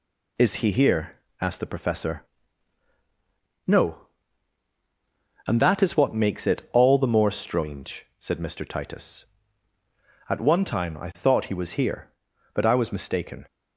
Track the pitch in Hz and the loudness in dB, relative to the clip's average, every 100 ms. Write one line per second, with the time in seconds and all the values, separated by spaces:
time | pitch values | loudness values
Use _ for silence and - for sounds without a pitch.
0 | _ _ _ - 120 - 110 98 135 85 | _ _ _ 2 2 4 0 4 2 2
1 | 85 _ _ _ 92 - - 85 - 82 | -2 _ _ _ -6 -4 -8 -4 -4 -2
2 | 82 80 _ _ _ _ _ _ _ _ | -4 -6 _ _ _ _ _ _ _ _
3 | _ _ _ _ _ _ - 196 85 - | _ _ _ _ _ _ 0 2 2 -4
4 | _ _ _ _ _ _ _ _ _ _ | _ _ _ _ _ _ _ _ _ _
5 | _ _ _ _ - 117 143 196 185 - | _ _ _ _ -2 2 2 2 2 2
6 | 135 110 104 - 104 87 - 120 127 135 | 2 2 0 0 -2 -2 0 4 4 4
7 | 131 113 107 - - 87 78 71 67 - | 4 2 2 0 -4 -2 -4 -8 -12 -14
8 | _ _ - 85 80 - 78 78 71 - | _ _ -6 -4 -4 -6 -6 -6 -8 -8
9 | - - - _ _ _ _ _ _ _ | -8 -8 -12 _ _ _ _ _ _ _
10 | _ _ - 98 120 175 196 101 87 78 | _ _ -6 0 2 2 2 -2 -4 -6
11 | 90 - 135 120 - 90 87 - 120 - | -10 -2 2 2 0 -6 -4 -2 -2 -4
12 | - _ _ _ _ - 110 127 117 92 | -12 _ _ _ _ 0 2 2 0 -4
13 | - 90 85 67 - _ _ | -2 -2 -4 -14 -16 _ _